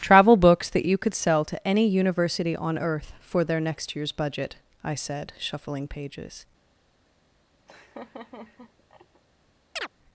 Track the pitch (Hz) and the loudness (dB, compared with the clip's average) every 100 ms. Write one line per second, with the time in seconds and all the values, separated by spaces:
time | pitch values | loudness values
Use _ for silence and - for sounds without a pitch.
0 | - 196 196 226 175 175 - - - 190 | 8 8 10 8 8 6 2 -2 0 0
1 | 220 - 180 156 156 - 190 202 220 190 | -2 -2 0 0 0 -6 -2 2 2 2
2 | 190 180 175 - 170 160 160 160 165 151 | 0 0 -2 -2 -4 -4 -4 -4 -4 -4
3 | - - - 180 165 160 156 156 - 147 | -8 -20 -4 -2 0 -2 -2 -6 -10 -8
4 | 147 - 147 143 139 - _ _ - 147 | -8 -6 -6 -6 -10 -12 _ _ -8 -8
5 | - 143 156 - - 143 - 143 143 147 | -8 -10 -10 -12 -10 -10 -10 -10 -10 -10
6 | 143 - - - - _ _ _ _ _ | -12 -14 -16 -18 -20 _ _ _ _ _
7 | _ _ _ _ _ _ - - - - | _ _ _ _ _ _ -20 -20 -20 -20
8 | 240 262 - 233 226 _ 240 _ _ - | -18 -18 -18 -18 -20 _ -20 _ _ -20
9 | _ _ _ _ _ _ _ - 226 _ | _ _ _ _ _ _ _ -14 -14 _
10 | _ | _